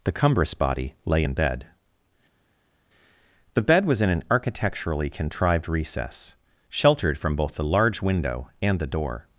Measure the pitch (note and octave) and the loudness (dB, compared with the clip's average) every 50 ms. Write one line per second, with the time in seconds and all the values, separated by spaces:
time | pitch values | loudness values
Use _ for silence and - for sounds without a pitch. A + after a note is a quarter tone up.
0 | _ - F2 - - D3 C#3 F#2+ D2+ - - - C#2+ C2+ C2 C2 C2 C2 - _ | _ -4 -2 2 2 2 4 2 2 0 0 -2 -2 -2 0 -4 -6 -8 -10 _
1 | _ E2 D#2+ D#2+ D#2 C2+ C2+ D2+ D#2+ C2+ B1 B1 - - _ _ _ _ _ _ | _ 0 2 2 2 0 0 0 0 0 -2 -4 -10 -18 _ _ _ _ _ _
2 | _ _ _ _ _ _ _ _ _ _ _ _ _ _ _ _ _ _ _ _ | _ _ _ _ _ _ _ _ _ _ _ _ _ _ _ _ _ _ _ _
3 | _ _ _ _ _ _ _ _ _ _ _ A#2+ G#2+ - D#3+ F#3 G#3 F3 C3 G2+ | _ _ _ _ _ _ _ _ _ _ _ 0 4 4 4 4 4 2 0 2
4 | G#2+ F#2+ F2 D#2+ - - - B2+ - - - - - G2 - - - - D#2 D2 | 2 2 2 0 0 0 -2 0 0 -4 -4 -2 -4 -4 -4 -4 -4 -4 -2 -2
5 | D2+ C#2+ - - D#2+ D2+ - - F#2 F2 E2+ E2 - - D#2+ E2 D#2 - - - | -2 -4 -4 -4 -6 -6 -2 0 2 2 2 2 0 -2 -2 -2 -2 -2 -4 -6
6 | A#1 A#1 - - - - - _ _ _ _ _ _ _ - - - D3 D3+ - | -6 -6 -6 -8 -8 -8 -10 _ _ _ _ _ _ _ -6 4 4 4 4 4
7 | - D#2+ D2 - - D#2+ D2+ D2 D2+ C#2+ - - D#2 D2+ F2 G2 A2 A2+ - - | 0 -2 0 0 -2 -2 0 0 -2 -2 -2 -4 -2 0 2 2 2 2 0 0
8 | - G2 F#2+ F2+ D2 C2+ B1 B1 C2+ - _ _ F#2+ G#2 G2 E2+ D#2 C#2 E2 D#2+ | -2 0 0 0 0 -2 -4 -6 -10 -12 _ _ -2 0 0 0 -2 -2 -2 -4
9 | D2+ C2+ A#1+ A#1 - _ _ | -4 -4 -6 -8 -12 _ _